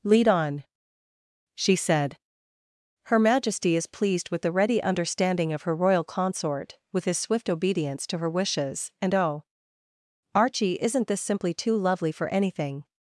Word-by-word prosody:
"Lead 220 +2 +6
on!" 155 -8 +2 0.9
she 195 - +3
said. 155 -5 +1 0.9
"Her 225 -2 +3
Majesty 220 -6 +3
is 165 0 -1
pleased 190 -4 -2
with 170 - -3
the 170 - 0
ready 205 +5 +2
understanding 180 -2 0
of 150 - -6
her 165 -3 -1
Royal 180 0 +3
Consort, 160 -5 -4
with 185 -3 -2
his 180 -2 +1
swift 225 -1 -1
obedience 170 -6 -1
to 180 - -3
her 165 0 -2
wishes; 160 -6 -2
and 190 -1 0
oh! 160 -6 +1 0.9
Archie 210 -3 +2
isn't 235 -1 +1
this 200 -3 -1
simply 200 -4 -1
too 225 +7 0
lovely 185 -5 0
for 155 - -4
anything!" 155 -7 -2
185 Hz, 150 wpm, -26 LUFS, 165-200 Hz, 0.9 s, Lead